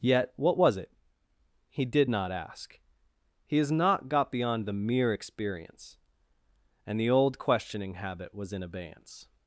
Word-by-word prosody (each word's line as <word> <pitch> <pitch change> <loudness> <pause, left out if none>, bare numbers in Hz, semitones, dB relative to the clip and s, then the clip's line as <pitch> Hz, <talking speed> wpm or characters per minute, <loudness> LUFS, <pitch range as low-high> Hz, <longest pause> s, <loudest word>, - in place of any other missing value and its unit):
Yet 125 0 +3
what 175 +5 +2
was 180 - +6
it? 95 - -10 0.8
He 135 - -2
did 135 +2 +3
not 100 -6 -1
ask; 90 - -10 0.7
he 150 - 0
has 150 -1 +2
not 165 -3 +3
got 145 -2 +2
beyond 120 -3 -1
the 105 - -5
mere 115 +3 +1
experience, 100 -4 -8 0.9
and 105 +1 -4
the 115 +1 +1
old 130 +1 +4
questioning 100 -4 -1
habit 90 -1 -9
was 100 -1 -10
in 95 -2 -6
abeyance. 90 -1 -13
115 Hz, 150 wpm, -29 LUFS, 95-130 Hz, 0.9 s, was